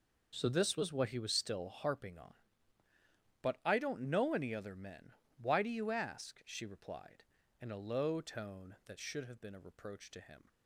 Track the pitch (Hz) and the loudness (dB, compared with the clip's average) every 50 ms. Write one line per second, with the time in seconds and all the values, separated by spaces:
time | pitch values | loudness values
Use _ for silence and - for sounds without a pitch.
0 | _ _ _ _ _ _ - - - 123 127 165 202 - - - 208 170 151 131 | _ _ _ _ _ _ -2 2 2 4 6 6 4 4 4 2 0 0 2 2
1 | 131 113 127 123 110 107 - - - - 110 95 87 92 - - - 147 139 - | 2 2 2 -2 0 2 2 2 2 2 -2 -2 -2 -6 -6 -2 0 0 0 0
2 | - 95 87 82 64 50 - _ _ _ _ _ _ _ _ _ _ _ _ _ | -4 -10 -10 -12 -14 -16 -18 _ _ _ _ _ _ _ _ _ _ _ _ _
3 | _ _ _ _ _ _ _ _ - 127 - - _ 160 196 240 294 285 220 117 | _ _ _ _ _ _ _ _ 0 0 0 2 _ 6 6 6 6 2 0 0
4 | 127 139 151 190 254 311 330 202 143 117 110 107 98 104 95 95 95 98 90 - | 0 4 6 6 6 6 4 2 2 2 0 -2 -2 -4 -8 -6 -8 -10 -10 -12
5 | - - - _ _ _ _ - 120 123 147 180 208 233 233 226 214 214 226 233 | -16 -20 -20 _ _ _ _ -4 2 4 4 6 4 2 0 0 0 0 0 0
6 | 185 110 78 - - - - - - - - - 117 101 98 - - - 87 64 | 0 -2 -6 -8 -12 -12 -12 -16 -14 -10 -6 -6 -6 -6 -8 -10 -8 -8 -8 -8
7 | 50 50 - - - _ _ _ _ _ _ _ 123 117 107 101 101 107 117 131 | -8 -14 -20 -20 -20 _ _ _ _ _ _ _ -6 -4 -4 -4 -2 0 2 2
8 | 143 156 160 165 156 - - 117 107 101 95 95 92 92 98 - _ - 101 - | 4 4 2 0 -4 -4 -6 -6 -6 -6 -8 -10 -12 -14 -16 -18 _ -16 -12 -8
9 | - - - 147 135 120 123 113 - 104 98 95 - 90 _ - - 104 101 95 | -8 -4 -4 -4 -6 -6 -10 -10 -10 -10 -10 -10 -12 -14 _ -10 -8 -8 -8 -8
10 | - - - 92 - - 76 65 50 _ _ _ _ | -12 -12 -12 -12 -12 -14 -18 -18 -20 _ _ _ _